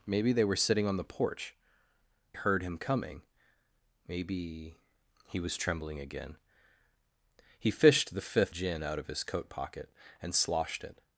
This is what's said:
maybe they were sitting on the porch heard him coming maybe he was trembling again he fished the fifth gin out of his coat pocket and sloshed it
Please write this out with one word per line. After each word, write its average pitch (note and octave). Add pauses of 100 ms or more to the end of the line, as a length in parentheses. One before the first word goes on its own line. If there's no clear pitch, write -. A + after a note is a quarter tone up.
maybe G#2+
they A#2
were G2
sitting G#2
on G2
the F#2+
porch - (760)
heard F#2+
him F2
coming D#2 (880)
maybe E2+ (540)
he F#2+
was E2+
trembling D#2
again C#2 (1200)
he A2+
fished -
the F#2
fifth -
gin E2+
out D2+
of D2
his -
coat -
pocket - (280)
and E2+
sloshed -
it - (200)